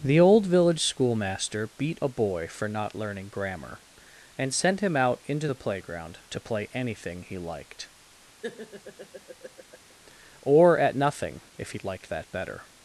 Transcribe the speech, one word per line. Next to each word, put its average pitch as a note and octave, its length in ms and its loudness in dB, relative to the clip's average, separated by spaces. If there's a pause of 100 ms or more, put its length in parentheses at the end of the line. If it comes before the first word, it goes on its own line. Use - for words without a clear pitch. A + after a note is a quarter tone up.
The D3 160 6
old G3 280 8
village F3 360 4
schoolmaster G#2+ 920 -2
beat D#3 240 -4
a C#3+ 60 -2
boy G2 420 -2
for - 200 -6
not G#2+ 260 -6
learning G2+ 360 -8
grammar F#2+ 500 -8 (580)
and C3+ 160 -2
sent F#3+ 240 0
him F#3+ 160 0
out B2+ 300 2
into D3 240 -4
the C#3 80 -2
playground F2 640 -8 (140)
to A#2 80 -8
play G#2 340 -6
anything G2+ 480 -8
he F#2+ 160 -12
liked; D#2+ 500 -12 (2500)
or D#3 340 8
at C#3 160 2
nothing, C#3 460 -2 (180)
if - 140 -10
he - 100 -10
liked F#2+ 260 -10
that E2 220 -8
better. - 360 -10 (180)